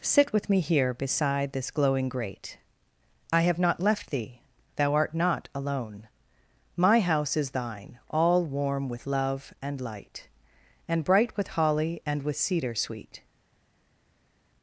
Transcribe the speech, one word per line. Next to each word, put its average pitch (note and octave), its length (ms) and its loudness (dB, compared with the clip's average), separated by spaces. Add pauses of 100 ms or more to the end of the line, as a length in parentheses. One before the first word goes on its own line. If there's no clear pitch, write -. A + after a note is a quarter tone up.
Sit - 300 4
with - 160 0
me G3 120 4
here C3+ 340 2
beside C#3 560 -2
this C3+ 180 -4
glowing C3+ 400 2
grate; A#2+ 480 -8 (760)
I E3 120 2
have E3+ 160 2
not F3 200 2
left G3+ 300 0
thee; A#2+ 320 -4 (340)
thou C#3+ 180 2
art D3+ 200 0
not E3 400 0
alone; B2 540 -4 (680)
My G3+ 260 4
house D#3 360 0
is C#3+ 140 0
thine; A#2 480 -6 (100)
all E3+ 380 2
warm C#3 420 -2
with A#2+ 180 -6
love C3+ 540 -2
and C#3+ 180 -6
light, A2+ 480 -10 (600)
And E3 160 2
bright G3+ 320 4
with G3+ 120 -2
holly D#3+ 580 0
and D3 160 -2
with C#3+ 160 -2
cedar C3+ 360 -2
sweet. - 460 -8 (1400)